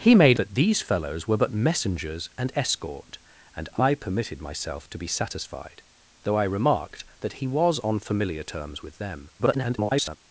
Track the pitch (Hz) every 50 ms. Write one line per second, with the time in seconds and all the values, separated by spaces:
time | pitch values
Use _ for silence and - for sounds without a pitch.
0 | - 233 247 202 160 131 123 - 95 90 98 120 160 214 214 - - - 101 87
1 | 78 71 76 85 - - 107 104 123 - - 104 113 151 170 - - 107 90 80
2 | - 78 78 85 - - _ - 123 131 - - 131 - - - - 76 71 71
3 | - - - - _ - - - - - _ - 80 - - - 127 135 143 -
4 | - 98 92 110 113 - 80 71 76 71 73 - - 78 73 - - - - 80
5 | 87 85 - - 117 - - - - - - 69 - - - - - _ _ _
6 | _ _ _ _ - 113 104 107 104 95 95 101 120 147 131 82 76 - - -
7 | - - - _ - 101 - - 131 131 131 147 170 175 160 147 - 107 110 104
8 | - - 110 104 104 92 82 78 76 - - 82 73 73 73 - - 78 - -
9 | 101 98 85 73 71 73 _ - 101 120 - 135 127 120 123 - 107 104 135 143
10 | - - 78 _ _ _